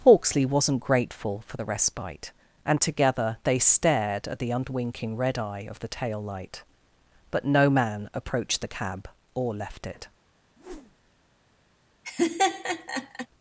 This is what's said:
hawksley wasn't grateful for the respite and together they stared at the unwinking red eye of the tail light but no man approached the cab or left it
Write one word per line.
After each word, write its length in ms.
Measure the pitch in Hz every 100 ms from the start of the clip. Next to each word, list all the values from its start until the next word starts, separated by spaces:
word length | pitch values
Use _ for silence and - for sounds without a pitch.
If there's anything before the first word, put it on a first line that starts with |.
hawksley 420 | 262 208 - 143
wasn't 360 | 131 143 - 131
grateful 600 | - 127 120 - 110 101 -
for 100 |
the 100 | -
respite 640 | 107 101 - - 92 73 - _ _ _
and 160 | - 151
together 560 | - - 135 127 113 113
they 160 | - 127
stared 680 | - - 170 131 104 101 -
at 120 | -
the 120 | 120
unwinking 640 | 120 131 131 120 - 113
red 240 | 110 127 127
eye 280 | 104 101 110
of 100 | 107
the 80 | 113
tail 340 | - 123 107
light 420 | 104 95 95 - - _ _ _ _ _ _
but 140 | -
no 240 | 139 143 143
man 400 | 139 113 104 104
approached 480 | 117 - 123 107 -
the 60 | 110
cab 420 | - 98 92 - _ _
or 200 | - 123
left 320 | 104 98 - -
it 220 | - - _ _ _ _ _ 359 311 226 _ _ _ _ _ _ _ _ _ _ _ - - 330 - 392 - - 339 - 262 254 - 254 _